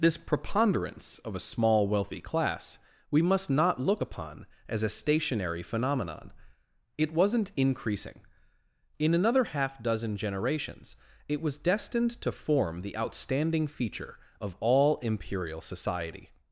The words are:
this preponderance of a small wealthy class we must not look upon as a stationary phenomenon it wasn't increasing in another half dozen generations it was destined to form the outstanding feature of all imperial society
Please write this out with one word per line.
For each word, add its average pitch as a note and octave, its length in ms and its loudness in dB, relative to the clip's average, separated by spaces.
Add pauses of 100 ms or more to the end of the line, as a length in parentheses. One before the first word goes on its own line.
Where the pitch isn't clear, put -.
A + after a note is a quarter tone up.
this E3 160 4
preponderance C#3+ 1000 0
of G#2 160 -6
a F#2 40 -2
small A2 480 4
wealthy G2+ 340 0
class - 580 -2 (320)
we D3 100 6
must F3+ 300 2
not D3+ 280 2
look C3+ 240 0
upon D#2+ 460 -8 (220)
as A2 160 0
a G#2+ 40 2
stationary G2+ 760 0
phenomenon A2+ 680 -4 (640)
it D3+ 160 0
wasn't G3+ 440 2
increasing B2+ 640 0 (800)
in D#3 120 4
another A3 340 4
half C3+ 360 -4
dozen A2 340 0
generations G#2+ 760 -4 (340)
it D3 120 -2
was D3+ 180 -2
destined A#3 600 0
to - 100 0
form F#2+ 520 0
the G2 140 -6
outstanding D3+ 720 0
feature - 540 -6 (200)
of G2 200 -6
all C#3 380 4
imperial F#2 640 -2
society F2 680 -6 (220)